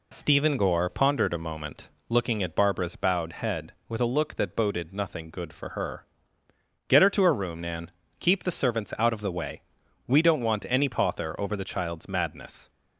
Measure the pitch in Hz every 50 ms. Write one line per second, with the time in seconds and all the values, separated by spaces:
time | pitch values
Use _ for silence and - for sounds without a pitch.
0 | _ _ - - - - 143 143 143 151 147 117 101 95 87 85 90 90 - -
1 | 139 139 147 123 104 92 87 82 82 82 80 78 76 76 78 - - - _ _
2 | _ _ 117 120 - - 113 107 95 85 - - 101 101 95 - 90 87 - -
3 | - 95 92 87 82 82 - - - 113 95 80 76 - _ _ _ _ 117 110
4 | 120 120 123 147 156 - - - 107 90 - - 110 104 95 90 82 82 95 101
5 | 101 - - 85 80 82 - 90 87 78 - - - - - 104 92 78 65 -
6 | _ _ _ _ _ _ _ _ _ _ _ _ _ _ _ _ _ _ - 147
7 | 180 196 - - 190 180 143 104 98 87 82 82 85 85 85 82 85 - _ _
8 | _ _ _ _ - 170 190 - - 180 - - - 123 107 113 107 - - -
9 | 113 117 113 104 104 95 85 87 78 71 73 - _ _ _ _ _ _ _ _
10 | _ - 123 147 156 165 160 135 120 113 110 101 - - 120 131 143 131 - -
11 | 104 92 - - 82 80 78 - 101 92 104 98 95 - - 101 90 85 85 82
12 | - - 95 90 87 80 78 73 64 - - - - - _ _ _ _ _